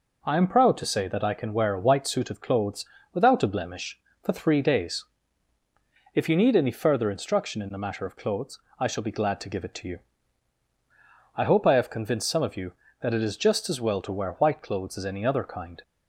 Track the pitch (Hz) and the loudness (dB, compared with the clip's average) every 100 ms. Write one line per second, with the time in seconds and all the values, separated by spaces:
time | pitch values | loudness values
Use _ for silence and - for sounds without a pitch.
0 | _ _ - 156 185 240 247 - - 107 | _ _ -2 2 4 6 4 4 -2 -2
1 | 95 104 104 104 110 107 110 95 110 139 | -2 -2 -2 -2 -4 0 0 2 2 2
2 | - - 123 107 - 123 104 - - - | 0 -4 -4 -8 0 0 0 -6 -16 -20
3 | _ 175 233 269 107 98 87 90 - - | _ 4 4 6 2 0 -6 -10 -12 -12
4 | _ _ - 190 - 147 135 123 85 - | _ _ -4 0 2 4 4 2 0 -8
5 | - _ _ _ _ _ _ _ _ _ | -12 _ _ _ _ _ _ _ _ _
6 | _ - 147 165 240 220 135 - 160 135 | _ -2 2 4 4 4 2 0 2 2
7 | 110 98 - 123 - 107 101 98 101 - | 0 -2 -2 -2 -2 -8 -6 -6 -6 -6
8 | 95 - 117 101 139 - _ _ 123 - | -10 -6 -4 -4 -6 -14 _ _ -4 -2
9 | 110 101 104 98 95 98 113 - 90 87 | -4 -2 -2 -2 -6 -8 -8 -10 -10 -12
10 | _ _ _ _ _ _ _ _ _ _ | _ _ _ _ _ _ _ _ _ _
11 | _ _ _ - 120 202 196 131 - 113 | _ _ _ -4 2 4 6 4 2 -6
12 | 107 117 - 165 120 - 90 _ _ _ | -4 -4 -2 -2 -2 -4 -10 _ _ _
13 | 123 113 110 - 214 208 - 135 113 98 | -4 -2 -2 0 0 0 -4 -4 -2 -2
14 | 95 98 95 87 156 - - 101 92 - | -4 -6 -6 2 0 0 -6 -6 -4 -8
15 | 95 98 113 139 95 - 87 85 _ _ | -8 -2 -2 -2 -4 -10 -12 -16 _ _